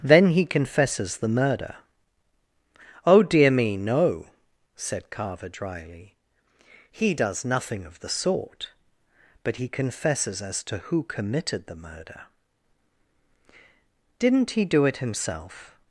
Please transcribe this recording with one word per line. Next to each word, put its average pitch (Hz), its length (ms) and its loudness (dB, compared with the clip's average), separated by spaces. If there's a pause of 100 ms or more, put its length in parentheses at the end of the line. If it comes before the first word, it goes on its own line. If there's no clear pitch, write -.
"Then 165 260 10
he 170 160 2
confesses 135 720 -2
the 113 100 -4
murder?" 123 480 -2 (1300)
"Oh 196 180 10
dear 151 280 6
me, 113 260 0
no!" 107 500 0 (480)
said - 340 -10
Carver 95 400 -10
dryly; 87 680 -14 (760)
"he 214 220 -2
does 117 320 -2
nothing 120 400 -4
of 78 140 -20
the 87 100 -14
sort; - 600 -4 (760)
but 120 140 -4
he 123 100 -6
confesses 127 760 -4
as 98 220 -8
to 101 160 -8
who 165 240 -4
committed 107 640 -6
the 87 80 -12
murder." 80 460 -18 (2000)
"Didn't 254 320 2
he 214 140 0
do 156 200 4
it 135 120 0
himself?" 90 760 -8 (160)